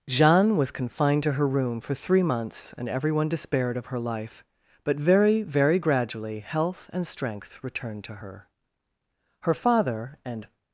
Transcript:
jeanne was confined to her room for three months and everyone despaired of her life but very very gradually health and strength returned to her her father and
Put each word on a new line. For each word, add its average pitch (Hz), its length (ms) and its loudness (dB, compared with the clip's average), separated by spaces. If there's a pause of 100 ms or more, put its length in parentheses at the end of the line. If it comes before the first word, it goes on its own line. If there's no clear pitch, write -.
jeanne 165 500 4
was 139 140 0
confined 143 520 0
to 147 100 0
her 143 140 0
room 131 320 0
for 127 140 -6
three 185 300 2
months 117 500 -4
and 123 160 -6
everyone 151 400 0
despaired 127 480 -2
of 123 100 -6
her 127 120 -4
life 113 440 -6 (400)
but 147 160 0
very 208 440 4
very 147 340 2
gradually 117 640 0
health 156 520 -4
and 180 140 -2
strength - 580 -8
returned 107 420 -8
to 110 160 -12
her 95 280 -16 (920)
her 165 120 2
father 139 720 0
and 113 240 -8 (260)